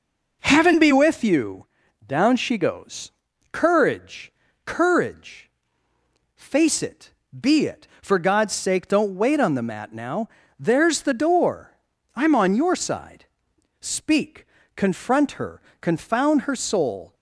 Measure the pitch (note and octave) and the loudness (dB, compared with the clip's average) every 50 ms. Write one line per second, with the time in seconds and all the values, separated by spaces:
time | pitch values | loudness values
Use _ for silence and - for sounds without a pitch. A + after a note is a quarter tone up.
0 | _ _ _ _ _ _ _ _ - - C4+ D#4 E4 F4+ E4+ D#4+ D#4+ D4 C#4 C4+ | _ _ _ _ _ _ _ _ 0 2 4 4 6 4 4 6 4 6 6 4
1 | D4 D#4+ - - - A3 F3 C#3+ A2 G2+ F#2+ F#2+ - _ _ _ _ _ _ _ | 4 2 2 0 0 0 2 0 0 -4 -10 -14 -20 _ _ _ _ _ _ _
2 | _ - C3+ D3 F#3+ A#3 B3+ A#3 - - B3 G3+ E3 A#2+ F2+ F2 - - - - | _ -4 0 2 2 2 2 0 0 -4 -2 -2 -2 -4 -4 -6 -16 -18 -16 -16
3 | - - _ _ _ _ _ _ _ _ - - - E4 F4 D#4+ - E3+ A#2 F#2 | -16 -18 _ _ _ _ _ _ _ _ -4 0 0 2 4 4 2 2 0 -4
4 | - - - - - - _ _ _ _ _ _ _ - - - E4+ F4+ F4+ C#4 | -12 -20 -20 -20 -20 -20 _ _ _ _ _ _ _ -12 -2 0 2 2 2 2
5 | D3+ G#2+ D#2+ D#2 _ - - - - _ _ _ _ _ _ _ _ _ _ _ | 0 -2 -8 -14 _ -20 -20 -20 -20 _ _ _ _ _ _ _ _ _ _ _
6 | _ _ _ _ _ _ _ _ - - - C#4+ E4 D4+ - - - G2+ - _ | _ _ _ _ _ _ _ _ -14 -2 0 2 2 2 0 -2 -6 -10 -12 _
7 | - _ _ _ _ _ - B2+ - C4 D#4 D4+ F#3+ A2+ - _ - _ _ _ | -20 _ _ _ _ _ -18 -4 0 2 2 2 0 -2 -6 _ -20 _ _ _
8 | - - G3 F#3 D#3+ F#3+ G3 G#3+ A3 G3 - - - G3 F#3 F#3 - _ G3 G3+ | -4 -2 -2 0 0 0 0 0 -2 -2 -4 -6 -2 -2 -2 -2 0 _ 0 0
9 | A3 G3+ F#3+ F3+ G#3+ C4 D4+ D4 B3+ F3+ C#3+ B2+ A#2 A#2 A2 G#2+ G#2+ - - A2 | 0 0 -2 -2 0 0 2 0 0 0 0 -2 -4 -6 -8 -10 -12 -12 -12 -12
10 | A#2 B2 D3 G3+ A3+ _ _ _ _ _ _ - C#3 G3+ A#3+ C#4 D#4+ E4+ D4 - | -10 -8 -8 -8 -8 _ _ _ _ _ _ -8 -2 0 2 2 2 2 0 -2
11 | - D4 C4+ A3 D4+ E4 F4+ F4 C4+ D#3+ G#2 E2 - - _ _ _ _ _ _ | -4 -4 -2 -2 0 0 2 2 2 0 -2 -6 -16 -20 _ _ _ _ _ _
12 | _ _ _ G#3+ C#4 D#4+ D4 A#3 G3 F#3 G3 A#3 D#4+ F4+ E4+ - - - C3+ F2+ | _ _ _ -2 2 2 4 4 4 2 2 2 0 0 -2 -2 -4 -6 -6 -8
13 | C#2+ D#2+ - - _ _ _ _ _ _ _ _ _ _ _ _ - - - - | -8 -18 -20 -20 _ _ _ _ _ _ _ _ _ _ _ _ -12 -10 -10 -8
14 | _ - D#4 C#4+ E3 - _ - _ _ _ _ _ _ _ - G3+ G3 F3 - | _ 0 0 0 0 -4 _ -20 _ _ _ _ _ _ _ -2 -2 -2 -2 -4
15 | - - B3+ D4 D4 C4+ - - B2 F2 E2 - _ _ _ _ - F3 E3+ - | -2 0 2 2 2 0 -2 -10 -10 -10 -12 -16 _ _ _ _ -4 -4 -4 -4
16 | - - A3+ A#3+ C#4 D4+ D#4 C#4 G3 - C4+ - - - - F#3+ D3+ B2 G2 F#2+ | -4 -4 -2 0 2 2 2 2 0 -2 -6 -6 -4 -4 -2 0 0 -2 -4 -8
17 | E2 - _ _ | -12 -18 _ _